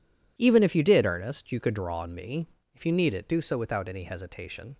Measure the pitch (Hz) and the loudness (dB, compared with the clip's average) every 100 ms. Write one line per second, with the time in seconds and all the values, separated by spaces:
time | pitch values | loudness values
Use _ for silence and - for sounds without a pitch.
0 | _ _ _ - 240 226 196 170 151 185 | _ _ _ 2 6 6 6 4 6 6
1 | 101 87 104 143 - 120 123 104 87 82 | 4 -2 -6 -12 -8 -2 -2 -2 -6 -6
2 | 85 87 92 147 165 _ _ _ 165 175 | -8 -10 -8 -8 -8 _ _ _ -2 0
3 | 165 95 - 165 - 131 113 110 92 95 | 0 -2 -2 -4 -2 -4 -2 -4 -4 -10
4 | 87 90 90 - 90 - 104 | -10 -10 -10 -12 -14 -14 -14